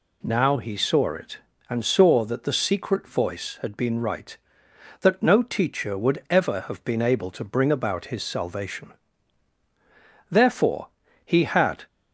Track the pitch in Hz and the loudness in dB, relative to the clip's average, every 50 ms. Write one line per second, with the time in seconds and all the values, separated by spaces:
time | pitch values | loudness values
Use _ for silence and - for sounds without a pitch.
0 | _ _ _ _ - - 113 117 131 139 143 123 95 113 104 98 - - - 147 | _ _ _ _ -6 -2 2 2 2 2 2 0 -4 -8 -6 -6 -2 2 2 2
1 | 120 82 76 85 - - - - _ _ _ _ _ _ 123 120 110 - - - | 2 2 -2 -8 -12 -16 -20 -20 _ _ _ _ _ _ -6 -4 -2 0 4 6
2 | 190 175 143 120 110 104 120 123 - 143 127 - - - 196 190 - - 196 185 | 6 8 6 4 2 0 -6 -6 -4 -4 -4 -2 0 -2 -2 -2 0 -4 -4 -4
3 | - - - - 117 90 85 87 - - - - - 107 101 - 123 120 117 117 | -4 -4 -2 -2 -2 -2 -4 -8 -12 -12 -10 -8 -10 -10 -4 -4 -2 -2 -2 -2
4 | 117 107 87 82 - - - _ _ _ _ _ _ _ _ - - - - _ | -2 -4 -4 -6 -10 -18 -20 _ _ _ _ _ _ _ _ -20 -20 -20 -20 _
5 | - 190 185 _ - 156 185 240 240 - - - 180 139 - - - 104 98 98 | 2 2 2 _ 2 4 4 4 2 -2 -2 -2 -2 -2 -2 -6 -6 -6 -6 0
6 | 107 131 143 - _ _ 170 185 180 - 104 92 - - 104 - _ 127 117 113 | 0 0 0 -2 _ _ 2 2 2 2 -4 -4 -6 -8 -12 -8 _ -4 -2 0
7 | 117 120 127 110 95 92 - - 113 101 - 127 131 143 151 131 123 107 95 87 | 2 2 2 0 -2 -10 -8 -10 -12 -4 0 0 2 2 2 0 -2 -4 -4 -6
8 | - - 123 104 - - - 113 87 87 82 101 101 92 - - - - - _ | -6 -8 -8 -8 -8 -8 -6 -6 -6 -6 -6 -8 -8 -8 -10 -14 -14 -18 -20 _
9 | _ _ _ _ _ _ _ _ _ _ _ _ _ _ _ _ _ _ _ - | _ _ _ _ _ _ _ _ _ _ _ _ _ _ _ _ _ _ _ -20
10 | _ - _ _ _ _ 165 202 247 254 - - - 110 76 76 - _ _ _ | _ -20 _ _ _ _ 4 4 4 4 4 2 0 0 0 -4 -10 _ _ _
11 | _ _ _ _ _ - - 170 156 - - 185 147 104 - - - _ _ _ | _ _ _ _ _ 2 2 2 2 4 2 2 2 2 -2 -8 -16 _ _ _
12 | _ _ | _ _